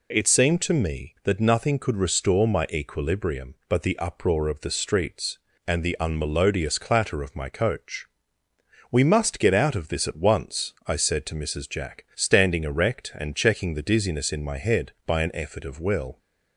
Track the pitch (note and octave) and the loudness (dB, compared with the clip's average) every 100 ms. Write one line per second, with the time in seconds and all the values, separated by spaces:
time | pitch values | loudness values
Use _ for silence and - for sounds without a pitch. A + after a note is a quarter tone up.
0 | _ G#2+ G#2+ - C3 F3 - E3 F2 C2+ | _ 0 2 4 4 2 0 0 0 -2
1 | C#2+ _ - F#2+ A2 A#2 D3 C#3 - G#2 | -10 _ -2 2 4 4 2 -2 -2 0
2 | F#2 - - F#2 A2+ F#2+ D#2 E2 C#2 - | 0 0 2 4 4 2 0 -4 -4 -6
3 | D2 G2 F2+ C2+ C2 - _ F2 F#2 - | -4 -2 -2 -6 -10 -18 _ 0 0 -2
4 | F2 _ F#2 D#2+ D2+ D2+ D#2+ - - G2+ | -6 _ 0 2 0 -2 -6 -6 -2 -2
5 | D#2+ - - - _ _ - E2+ E2+ - | -2 -6 -10 -10 _ _ -4 -2 0 -2
6 | E2 D#2+ D2+ D#2 F#2+ F#2+ D2 - - A#2 | -2 -2 0 2 2 2 -2 -4 0 0
7 | G#2+ D2+ C#2 - C2+ - A2+ D#2+ - - | 0 -6 -8 -8 -10 -4 -2 -2 -10 -14
8 | - _ _ _ _ _ _ _ _ B2 | -14 _ _ _ _ _ _ _ _ 2
9 | C#3 A3 G#3+ - G2+ F#2+ D3 G2+ D#2+ D2+ | 6 4 2 2 4 4 2 -2 -4 -4
10 | - D2+ F#2+ G2+ - - - _ - D#2+ | -4 0 2 2 0 -8 -8 _ -6 -2
11 | - D#2 - D#2 D2 D2+ C#2 D#2+ C2+ - | 0 -2 -4 -8 -6 -8 -8 -8 -10 -14
12 | _ - - G#2 F#2+ E2+ D2+ D2 F#2 - | _ -8 4 6 6 2 -2 0 0 0
13 | - - D2+ D2+ A2+ G#2 F2+ D2+ D2 A2 | -14 -8 -6 0 0 2 -4 -4 0 0
14 | G2 D2+ - D2+ D2 C#2+ G#2 G#2+ C2 _ | 2 -4 -4 -6 -6 -6 0 -2 -2 _
15 | - D#2+ E2 E2 D2+ - D#2+ D2 F2+ F#2+ | -2 0 0 -4 -8 -10 -12 -6 -2 -2
16 | C2 - _ _ _ | -4 -12 _ _ _